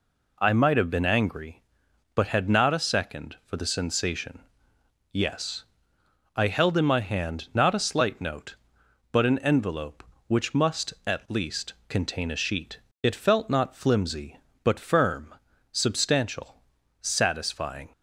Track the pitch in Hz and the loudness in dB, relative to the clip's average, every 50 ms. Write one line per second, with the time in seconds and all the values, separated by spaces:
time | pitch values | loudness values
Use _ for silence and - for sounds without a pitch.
0 | _ _ _ _ _ _ _ _ 101 107 107 113 135 151 151 123 95 85 87 87 | _ _ _ _ _ _ _ _ 2 2 4 4 4 4 4 2 2 2 0 0
1 | 87 90 104 117 110 92 - 80 78 80 - _ _ _ _ _ _ _ _ _ | 2 2 2 2 2 0 -2 -8 -12 -14 -16 _ _ _ _ _ _ _ _ _
2 | _ _ _ - 101 - - 104 92 98 107 107 120 139 156 165 - - - 101 | _ _ _ -2 0 2 0 0 2 4 4 4 4 4 2 0 -2 0 0 -2
3 | 87 - - 76 76 76 - - _ _ - 82 85 - - - 90 85 - - | -2 -4 -12 -14 -12 -14 -16 -20 _ _ -8 -6 -4 -4 -2 -2 -4 -2 -2 -2
4 | - 90 82 - - - - - - _ _ _ _ _ _ _ _ _ _ _ | -2 -2 -4 -4 -8 -12 -14 -18 -20 _ _ _ _ _ _ _ _ _ _ _
5 | _ _ - 98 95 - - - - - - - - _ _ _ _ _ _ _ | _ _ -2 -2 -2 -2 -2 -6 -10 -10 -10 -12 -16 _ _ _ _ _ _ _
6 | _ _ _ _ _ _ _ - 107 101 92 - 165 180 165 170 156 147 135 123 | _ _ _ _ _ _ _ 0 0 0 2 2 2 2 4 2 2 2 2 0
7 | 104 92 107 92 85 82 82 80 - _ _ 113 131 175 196 208 - - - 151 | 0 -2 -4 -4 -2 -4 -6 -8 -12 _ _ 2 2 2 2 0 -4 -2 0 0
8 | 139 104 - - 90 82 76 73 _ - - _ _ _ _ _ _ _ _ _ | 0 0 0 -4 -8 -8 -8 -8 _ -16 -20 _ _ _ _ _ _ _ _ _
9 | _ _ - 117 117 123 135 - - 143 147 135 104 95 80 78 76 73 - _ | _ _ 2 4 4 4 2 2 2 2 2 4 2 0 -4 -4 -8 -10 -12 _
10 | - - _ _ _ _ 113 117 - - - 139 156 160 156 - - - - _ | -20 -20 _ _ _ _ 0 0 0 0 0 2 2 2 0 -4 -8 -8 -10 _
11 | _ - 95 85 - _ 107 113 85 78 - - - - - _ _ _ - 104 | _ -4 -4 -4 -4 _ -4 -4 -4 -4 -6 -8 -10 -10 -16 _ _ _ -2 -2
12 | 87 - - 92 87 82 80 - - - 104 87 80 - - - _ _ _ _ | -2 -2 -4 -4 -4 -4 -4 -4 -4 -4 -4 -4 -6 -8 -18 -20 _ _ _ _
13 | - 120 - - - 196 214 220 - - 139 135 131 - - - - 131 123 107 | -2 -2 -2 2 2 2 2 2 2 0 0 0 0 -2 -6 -2 2 2 4 4
14 | 92 82 80 76 73 71 - - _ _ _ _ _ 117 107 - - - - 165 | 2 -2 -4 -8 -10 -14 -18 -20 _ _ _ _ _ 2 2 2 -2 0 2 4
15 | 139 92 76 67 76 78 - _ _ _ _ _ _ _ - - - 120 98 - | 4 2 0 -4 -10 -16 -20 _ _ _ _ _ _ _ -6 -2 -2 0 0 0
16 | - - 147 139 120 101 - - - - _ _ _ _ _ _ _ _ _ _ | 0 2 2 0 0 -2 -6 -12 -12 -14 _ _ _ _ _ _ _ _ _ _
17 | - - - - 113 90 78 78 78 - - - 80 71 65 71 69 - _ _ | -8 -6 0 2 2 2 2 -2 -6 -8 -6 -6 -8 -8 -8 -12 -16 -16 _ _